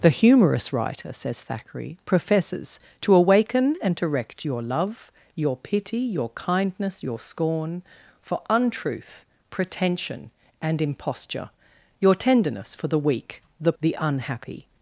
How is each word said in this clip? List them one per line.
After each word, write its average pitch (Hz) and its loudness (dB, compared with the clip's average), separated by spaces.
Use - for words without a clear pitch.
"The 170 6
humorous 185 4
writer," - -4
says - -8
Thackeray, 123 -12
"professes - 0
to 202 4
awaken 214 4
and 185 2
direct 147 -4
your 123 -2
love, 156 -4
your 147 -2
pity, 208 -4
your 185 -4
kindness, 190 -4
your 120 -6
scorn 160 -4
for - -6
untruth, 214 -2
pretension, - -4
and 160 -2
imposture, - -4
your 190 6
tenderness 185 0
for - -6
the 151 0
weak, 143 -2
the 160 2
the 156 0
unhappy. - -6